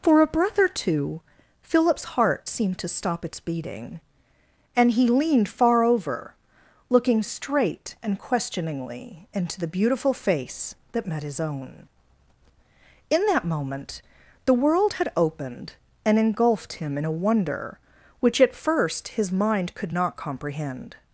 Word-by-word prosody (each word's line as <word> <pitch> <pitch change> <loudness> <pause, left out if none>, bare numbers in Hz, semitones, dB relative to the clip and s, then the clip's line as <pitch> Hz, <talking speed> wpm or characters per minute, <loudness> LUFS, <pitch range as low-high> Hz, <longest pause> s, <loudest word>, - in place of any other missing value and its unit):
For 320 -3 +7
a 315 - +7
breath 345 +7 0
or 390 -2 +7
two 160 - -2 0.4
Philip's 325 -1 +1
heart - - +2
seemed 190 -5 -1
to 175 - -5
stop 170 -1 -1
its 165 - -7
beating, 165 -6 -8 0.8
and 240 0 +6
he 245 +1 +4
leaned 260 -4 +3
far 235 -1 +4
over, 235 -3 0 0.5
looking 245 -2 +4
straight 255 - -2
and 205 -4 -2
questioningly 175 - -5
into 190 -2 -4
the 170 - -3
beautiful 230 - +1
face 165 - -3 0.2
that 230 -1 -3
met 155 -5 -5
his 145 +1 -5
own. 145 -5 -7 1.2
In 340 +7 +3
that 380 - +2
moment 140 -4 -5 0.4
the 260 - +5
world 320 +11 +3
had 355 - -2
opened 155 -7 -2 0.3
and 215 0 +5
engulfed 220 -2 +2
him 150 -3 -6
in 150 - -3
a 160 - -1
wonder 200 +5 -1 0.4
which 245 -1 +3
at 260 -2 +6
first 310 - 0
his 210 -5 -2
mind 195 -1 0
could 165 - -7
not 180 0 -1
comprehend. 145 -1 -8
205 Hz, 140 wpm, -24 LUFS, 160-250 Hz, 1.2 s, For